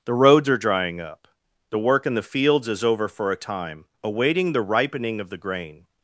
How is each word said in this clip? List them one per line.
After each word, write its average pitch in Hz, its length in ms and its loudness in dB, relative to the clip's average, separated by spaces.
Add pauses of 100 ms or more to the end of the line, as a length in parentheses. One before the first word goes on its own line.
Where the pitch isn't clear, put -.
The 120 100 -2
roads 139 340 8
are 131 80 2
drying 92 420 -2
up, 80 280 -14 (420)
the 110 80 -4
work 131 300 0
in 127 80 -2
the 113 80 -2
fields 139 440 0
is 107 160 -4
over 110 240 0
for 98 240 -4
a 95 60 -4
time, 82 480 -10 (160)
awaiting 151 520 -2
the 120 80 0
ripening 113 580 -2
of 92 100 -10
the 95 80 -12
grain. 85 500 -10 (160)